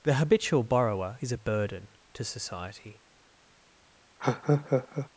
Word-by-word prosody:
The 150 Hz, -2 st, +4 dB
habitual 160 Hz, -, +4 dB
borrower 115 Hz, -3 st, +1 dB
is 130 Hz, -4 st, -4 dB
a -, -, -1 dB
burden 105 Hz, -4 st, -3 dB, 0.3 s
to -, -, -7 dB
society. 105 Hz, +4 st, -8 dB
110 Hz, 95 wpm, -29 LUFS, 100-135 Hz, 0.3 s, The